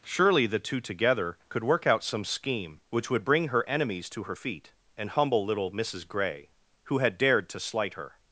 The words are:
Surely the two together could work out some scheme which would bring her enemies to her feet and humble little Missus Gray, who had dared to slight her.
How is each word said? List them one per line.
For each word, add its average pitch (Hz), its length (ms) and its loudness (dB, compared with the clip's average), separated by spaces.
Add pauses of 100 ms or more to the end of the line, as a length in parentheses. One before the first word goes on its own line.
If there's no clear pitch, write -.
Surely 175 440 4
the 104 120 0
two 127 220 -4
together 104 560 0 (120)
could 113 140 -2
work 151 220 2
out 117 180 4
some 107 220 -4
scheme 92 640 -6
which 117 200 -2
would 117 140 0
bring 151 260 2
her 120 200 0
enemies 120 400 -2
to 107 140 -8
her 92 120 -8
feet 90 400 -10 (240)
and 104 140 -6
humble 131 340 2
little 101 260 -2
Missus 98 340 -6
Gray, 85 460 -4 (340)
who 139 140 -2
had 113 200 2
dared 123 320 4
to 101 100 -8
slight 107 340 -4
her. 73 240 -14 (140)